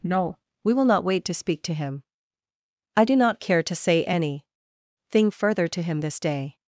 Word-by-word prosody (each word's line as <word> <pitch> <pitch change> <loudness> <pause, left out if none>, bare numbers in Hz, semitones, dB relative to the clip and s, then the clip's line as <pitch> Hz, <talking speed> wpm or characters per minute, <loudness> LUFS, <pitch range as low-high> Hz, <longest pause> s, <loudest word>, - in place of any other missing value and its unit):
No; 185 -2 -1 0.3
we 220 - +3
will 265 +1 +3
not 210 -6 +4
wait 190 -1 0
to 180 - -2
speak 165 -2 -3
to 170 - -3
him. 140 -3 -7 0.9
I 215 +1 +7
do 270 - +3
not 235 -5 +4
care 175 -5 +2
to 175 - -4
say 165 0 +3
any 150 -5 -2 0.6
thing 215 -1 +4
further 205 -3 0
to 175 +2 -5
him 165 -3 -3
this 150 -2 -4
day." 145 -4 -4
175 Hz, 195 wpm, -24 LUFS, 155-205 Hz, 0.9 s, I